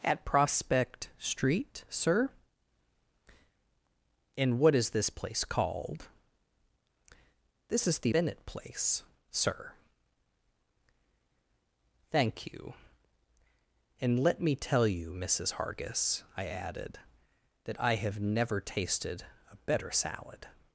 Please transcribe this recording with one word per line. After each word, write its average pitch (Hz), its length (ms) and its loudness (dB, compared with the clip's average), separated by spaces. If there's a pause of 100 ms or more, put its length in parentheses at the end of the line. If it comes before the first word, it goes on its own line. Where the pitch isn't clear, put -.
"At - 220 0
Prospect - 840 2 (100)
Street, - 680 0
sir." 220 440 2 (2000)
"And 127 240 2
what 147 160 8
is 120 140 4
this - 220 0
place - 320 -6
called?" 90 640 -2 (1600)
"This - 180 0
is 165 140 2
the 113 160 2
Bennett 160 340 0
place, - 580 -6 (260)
sir." - 440 -2 (2500)
"Thank 127 340 2
you. - 300 -14 (1200)
And 123 240 2
let 170 160 4
me 160 160 2
tell 120 320 2
you, 85 260 -2
Missus 90 400 -2
Hargis," - 680 -4 (140)
I 95 100 -6
added, 90 520 -8 (680)
"that - 160 -6
I 117 140 2
have 104 260 -2
never 104 400 0
tasted - 640 -4 (260)
a 101 140 -20
better - 240 0
salad." - 580 -6 (260)